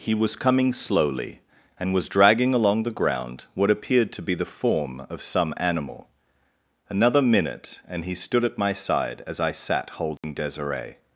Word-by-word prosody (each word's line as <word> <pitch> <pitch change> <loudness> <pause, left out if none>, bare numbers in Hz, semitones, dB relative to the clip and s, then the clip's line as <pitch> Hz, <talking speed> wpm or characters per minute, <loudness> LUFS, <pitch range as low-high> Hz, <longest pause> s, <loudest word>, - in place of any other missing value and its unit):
He 110 - 0
was 110 0 0
coming 130 0 +3
slowly, 75 - -1 0.4
and 95 +1 -2
was 95 -1 0
dragging 110 +6 +6
along 110 -2 +3
the 115 0 -5
ground 60 +1 -2
what 100 +1 +1
appeared 115 +1 +2
to - - -6
be 95 - -1
the 90 - -4
form 65 -3 -2
of - - -8
some 80 - 0
animal. 85 -5 -3 0.8
Another 120 +8 +4
minute 120 -4 0
and 90 -2 -6
he 90 +1 -5
stood 120 +7 0
at 120 - -1
my 100 -1 +1
side 100 0 -2
as - - -7
I - - +1
sat - - -2
holding 80 -1 -6
Desiree. 75 0 -3
100 Hz, 170 wpm, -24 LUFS, 80-115 Hz, 0.8 s, dragging